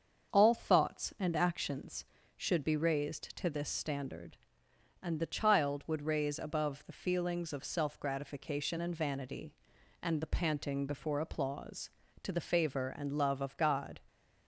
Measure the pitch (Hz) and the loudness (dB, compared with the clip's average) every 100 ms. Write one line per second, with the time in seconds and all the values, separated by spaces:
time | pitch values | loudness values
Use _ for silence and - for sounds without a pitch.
0 | _ _ _ 202 220 233 - 175 - - | _ _ _ 8 8 6 6 6 6 -2
1 | - - 185 160 175 - - 139 - - | -10 -2 0 4 2 2 -4 -6 -6 -12
2 | - _ _ _ - 170 143 151 165 151 | -14 _ _ _ 0 2 2 2 2 2
3 | 147 160 - - 175 147 147 - - 143 | 0 -6 -10 -2 -2 -2 -4 -4 -4 -4
4 | 135 - 160 - _ _ _ _ _ _ | -4 -8 -12 -16 _ _ _ _ _ _
5 | 170 156 160 - 214 190 143 143 - 156 | -4 -2 -2 2 6 6 4 -2 -2 -2
6 | 147 151 147 143 151 156 151 139 - - | 0 0 0 -2 -4 0 -2 -4 -12 -6
7 | 180 180 175 175 170 143 - - 151 - | 0 0 0 -2 -4 -6 -4 -2 -2 -2
8 | 143 135 139 143 - 143 - 165 175 165 | -4 -4 -6 -8 -4 -4 -2 -2 -2 -2
9 | 147 139 127 131 151 _ _ - - _ | -2 -2 -6 -8 -10 _ _ -20 -20 _
10 | 170 160 147 - 170 151 147 139 139 147 | -2 -2 0 2 2 0 -2 -2 -2 -4
11 | 156 147 160 - 135 139 - - - _ | -2 -2 -2 -2 -2 -2 -10 -12 -14 _
12 | _ - - 160 - 175 156 139 131 - | _ -10 -4 -4 0 2 2 -2 -4 -4
13 | 143 147 139 139 135 - 151 139 151 - | -4 0 0 0 -4 0 2 2 -4 -14
14 | - _ _ _ | -18 _ _ _